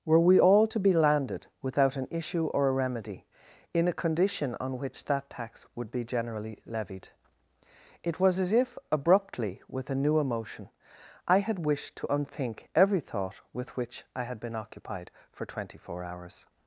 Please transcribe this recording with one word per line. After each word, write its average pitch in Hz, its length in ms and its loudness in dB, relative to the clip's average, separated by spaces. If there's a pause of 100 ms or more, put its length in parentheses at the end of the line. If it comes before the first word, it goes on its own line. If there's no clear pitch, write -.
Were 160 160 4
we 180 200 6
all 202 300 8
to 220 120 -2
be 185 140 4
landed, 147 540 2 (160)
without 135 320 2
an 131 160 -2
issue 165 360 -2
or 139 200 2
a 135 40 2
remedy, 123 540 -4 (480)
in 170 140 2
a - 160 -2
condition 160 560 0
on 131 180 -4
which 135 280 -8
that 139 220 -2
tax - 460 -12
would 117 160 -6
be 123 140 -4
generally 113 640 -4
levied? 107 400 -6 (960)
It 165 160 -4
was 185 200 4
as 180 120 0
if, 247 260 0 (140)
abruptly, 139 760 2
with 127 220 -6
a 135 60 -2
new 151 240 2
emotion, 117 500 -4 (560)
I 190 140 4
had 190 260 -4
wished 147 300 -2
to - 180 -4
unthink 143 640 -4
every 196 240 4
thought 95 420 -6 (120)
with 123 220 -6
which - 280 -6 (100)
I 131 80 -6
had 120 180 -8
been 117 140 -8
occupied 104 560 -8 (220)
for - 140 -8
twenty - 340 -10
four 90 240 -8
hours. 87 420 -12 (200)